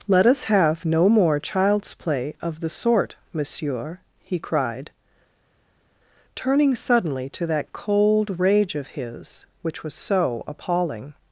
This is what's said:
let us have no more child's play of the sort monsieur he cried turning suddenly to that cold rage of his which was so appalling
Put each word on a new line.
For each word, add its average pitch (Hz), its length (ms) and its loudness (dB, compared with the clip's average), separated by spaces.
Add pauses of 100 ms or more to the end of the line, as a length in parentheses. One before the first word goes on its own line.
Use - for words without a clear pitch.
let 190 180 6
us 254 200 4
have 165 380 2
no 160 240 4
more 180 320 4
child's 202 540 0
play 143 480 -4
of 160 180 -6
the 165 100 -4
sort 226 460 0 (180)
monsieur 147 680 -4 (240)
he 180 160 -4
cried 131 520 -2 (1400)
turning 277 400 2
suddenly 156 540 0
to - 180 -6
that 156 240 -2
cold 208 680 0
rage 196 360 2
of 143 120 -4
his 135 580 -10 (180)
which - 200 -6
was 156 100 -8
so 160 540 -2
appalling 147 680 -4 (180)